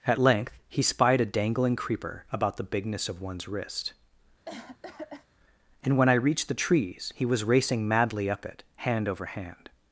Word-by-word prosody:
At 120 +1 +3
length 125 -3 +3
he 140 - -1
spied 130 -1 +5
a 120 - +3
dangling 115 +4 0
creeper - - -6
about - - -1
the - - -6
bigness 100 +1 -4
of 90 - -8
one's 90 -2 -9
wrist, - - -5 1.9
and 135 +1 +2
when 130 -1 +6
I 130 - +8
reached 145 +6 +2
the 140 -4 -4
trees 160 - 0
he 130 - -2
was 120 -3 0
racing 120 -1 +3
madly 110 -2 +2
up 100 0 -4
it, - - -13
hand 110 -4 -1
over 95 -3 -4
hand. 90 -5 -12
115 Hz, 170 wpm, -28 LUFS, 100-130 Hz, 1.9 s, I